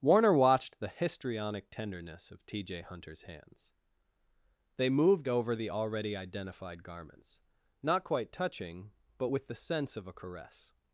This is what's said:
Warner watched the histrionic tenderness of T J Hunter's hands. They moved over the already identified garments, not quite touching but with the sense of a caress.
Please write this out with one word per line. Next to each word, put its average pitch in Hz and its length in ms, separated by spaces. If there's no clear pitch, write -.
Warner 202 300
watched 131 460
the 104 80
histrionic 107 800
tenderness 87 640
of 95 140
T 104 180
J 90 180
Hunter's 82 420
hands. - 500
They 127 120
moved 151 380
over 120 280
the 113 140
already 107 460
identified 92 640
garments, - 580
not 175 200
quite 127 280
touching 98 600
but 127 100
with 131 200
the - 60
sense 147 440
of 92 100
a 90 60
caress. - 580